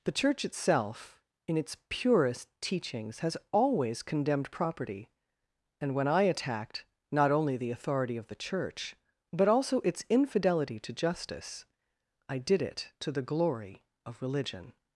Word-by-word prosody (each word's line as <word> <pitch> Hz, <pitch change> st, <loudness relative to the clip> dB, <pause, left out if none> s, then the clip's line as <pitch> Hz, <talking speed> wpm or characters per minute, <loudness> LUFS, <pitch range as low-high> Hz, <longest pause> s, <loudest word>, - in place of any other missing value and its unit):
The -, -, 0 dB
church 275 Hz, 0 st, +2 dB
itself, -, -, 0 dB, 0.3 s
in 165 Hz, -2 st, 0 dB
its 155 Hz, -, -3 dB
purest 125 Hz, -, +3 dB
teachings, 120 Hz, -, -4 dB
has 165 Hz, 0 st, -1 dB
always 205 Hz, -, +3 dB
condemned 145 Hz, -2 st, 0 dB
property; 130 Hz, -, -5 dB, 0.7 s
and 140 Hz, -2 st, -2 dB
when 140 Hz, +1 st, +1 dB
I 175 Hz, +7 st, +5 dB
attacked, 125 Hz, -, -1 dB, 0.3 s
not 145 Hz, 0 st, +5 dB
only 145 Hz, -2 st, +3 dB
the 125 Hz, -1 st, -4 dB
authority 125 Hz, 0 st, -2 dB
of 115 Hz, -, -9 dB
the -, -, -12 dB
church, -, -, -5 dB, 0.4 s
but 190 Hz, +3 st, +4 dB
also 255 Hz, +4 st, +5 dB
its 175 Hz, -1 st, 0 dB
infidelity 190 Hz, -, +3 dB
to 120 Hz, -, -9 dB
justice, 165 Hz, +8 st, -4 dB, 0.6 s
I 135 Hz, -1 st, -4 dB
did 195 Hz, +10 st, +3 dB
it -, -, -6 dB
to 155 Hz, -, -2 dB
the 145 Hz, -1 st, -2 dB
glory 130 Hz, -, -2 dB, 0.2 s
of 120 Hz, +2 st, -13 dB
religion. 130 Hz, -9 st, -4 dB
145 Hz, 145 wpm, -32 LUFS, 125-180 Hz, 0.7 s, I